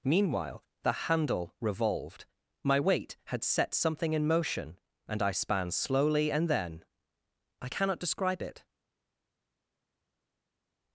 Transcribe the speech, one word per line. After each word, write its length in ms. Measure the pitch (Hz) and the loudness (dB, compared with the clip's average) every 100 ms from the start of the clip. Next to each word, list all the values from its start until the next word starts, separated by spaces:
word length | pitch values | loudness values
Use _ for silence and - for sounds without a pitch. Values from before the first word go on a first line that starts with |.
Meanwhile 600 | 131 170 202 104 76 - _ _ | 2 2 2 0 -2 -8 _ _
the 80 | - | -2
handle 600 | 117 - 165 147 101 85 _ | -2 0 2 2 0 -2 _
revolved. 640 | 110 98 113 85 76 - - _ _ _ | -2 0 0 0 -4 -12 -20 _ _ _
My 160 | 135 139 | 2 2
weight 400 | 165 151 - - - | 4 2 -2 -16 -6
had 180 | - | -4
set 300 | - - - | -2 0 0
something 380 | - 160 156 160 | 0 -2 0 0
in 140 | 156 151 | 2 4
motion 520 | 165 160 - 76 87 _ _ - | 2 0 -4 -6 -12 _ _ -6
and 140 | 107 | 0
I 80 | 101 | 0
span 400 | 95 - 101 90 | 0 0 0 0
slowly, 600 | - - 131 151 151 151 | -2 0 2 4 2 2
and 180 | 147 165 | 0 2
then 360 | 127 87 82 - _ _ _ _ _ _ _ | 0 -2 -8 -14 _ _ _ _ _ _ _
'I 80 | 127 | -8
cannot 340 | - 196 175 | -2 -2 -2
describe 420 | 170 - 185 185 | -4 -2 -2 -2
it. 220 | 92 - _ _ _ _ _ _ _ _ _ _ _ _ _ _ _ _ _ _ _ _ _ _ _ | -6 -10 _ _ _ _ _ _ _ _ _ _ _ _ _ _ _ _ _ _ _ _ _ _ _